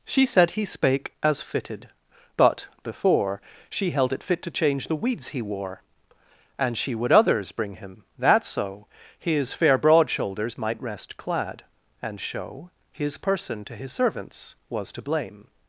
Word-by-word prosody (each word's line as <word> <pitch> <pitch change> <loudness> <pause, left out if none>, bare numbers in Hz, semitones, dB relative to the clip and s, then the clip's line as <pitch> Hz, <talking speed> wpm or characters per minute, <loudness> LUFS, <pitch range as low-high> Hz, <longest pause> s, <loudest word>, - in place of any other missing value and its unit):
She 265 -1 +4
said 180 -8 +6
he 215 -1 -2
spake 135 -7 0
as 155 -2 +2
fitted; - - -6 0.5
but, - - +5 0.2
before, 100 0 +1 0.3
She 190 -4 -1
held 135 -3 +2
it 135 - -4
fit 180 -2 -1
to - - -6
change 140 -5 +1
the 160 - 0
weeds 240 +9 -2
he 130 -5 -4
wore, 100 -2 -6 0.7
And 125 -3 0
she 120 +2 -1
would 120 +2 -1
others 110 - +6
bring 105 -3 -5
him, 95 -2 -15
that - - +6
so 100 +1 -5 0.3
His 150 -6 0
fair 135 - +5
broad 155 +3 +6
shoulders 105 +4 -2
might 110 +1 -3
rest 110 -6 -8
clad, - - -4 0.4
and - - -6
show 165 +7 -7 0.2
His 145 -2 -3
person 190 - -2
to - - -10
his 135 0 -7
servants 250 -1 -2
was - - -4
to - - -8
blame. - - -4
135 Hz, 165 wpm, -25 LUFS, 105-165 Hz, 0.7 s, said